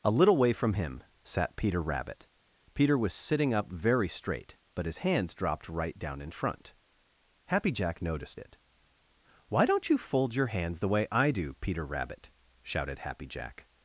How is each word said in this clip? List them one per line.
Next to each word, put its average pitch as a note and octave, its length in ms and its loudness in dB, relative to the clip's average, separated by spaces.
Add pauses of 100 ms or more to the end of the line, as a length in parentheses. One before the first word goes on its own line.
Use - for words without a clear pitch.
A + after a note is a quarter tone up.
A - 80 4
little F3 240 8
way B2 160 6
from A2 220 2
him D2+ 320 -4 (200)
sat - 340 -2
Peter F2+ 240 2
Rabbit. C#2+ 440 -4 (480)
Peter C#3+ 240 4
was G#2+ 160 2
sitting D3 400 0
up G#2 160 0
very G2+ 380 2
straight, - 480 -8 (180)
but E2+ 120 -4
his E2 140 -4
hands C#3+ 340 0
dropped D#2 340 -2
right E2 320 -4
down C#2+ 220 -8
in D2 100 -10
front. - 420 -6 (760)
Happy F#3 240 0
Jack F2+ 300 -2
noticed D#2+ 380 -4
it. - 200 -18 (920)
"Why C3 160 4
don't F#4+ 240 0
you D4 80 4
fold C3 380 0
your C3+ 120 2
hands F2 340 -2
the G#2 60 0
way G#2 240 2
I C3+ 200 2
do, E2+ 240 -2
Peter E2 320 -4
Rabbit?" C2+ 440 -8 (320)
shouted C#2 380 -6
Happy C2+ 260 -10
Jack. A#1+ 420 -12 (160)